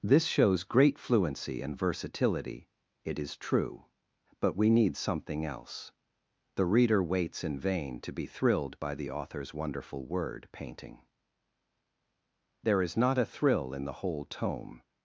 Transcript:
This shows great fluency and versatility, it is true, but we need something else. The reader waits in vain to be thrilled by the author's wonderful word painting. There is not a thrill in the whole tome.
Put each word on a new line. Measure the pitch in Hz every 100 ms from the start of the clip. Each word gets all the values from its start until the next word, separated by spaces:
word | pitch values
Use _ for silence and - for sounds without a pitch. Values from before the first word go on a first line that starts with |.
This | 104 147
shows | - - 113 92
great | - 117 143 -
fluency | - 117 82 69 - 62
and | 69 71
versatility, | 92 82 82 - 123 82 64 58 - _ _ _
it | 82 76
is | 71 -
true, | - 123 65 57 _ _ _ _ _ _
but | 95 82
we | 107
need | 113 110 -
something | - 85 - 76
else. | 78 60 57 - - _ _ _ _ _ _
The | -
reader | 90 113 117 104
waits | 85 92 87 -
in | 85 69
vain | 92 92 69 62
to | -
be | 71
thrilled | 71 - 131 95 69 67
by | 73
the | 73 69
author's | 69 73 76 69
wonderful | 73 76 67 - 69
word | 65 90 73 57 -
painting. | - 67 - 58 57 _ _ _ _ _ _ _ _ _ _ _ _ _ _ _ _
There | 113 98
is | 90 -
not | 127 131
a | 113
thrill | - 147 104 65
in | 67
the | 69 -
whole | 95 78
tome. | 73 - 107 67 52 58 _ _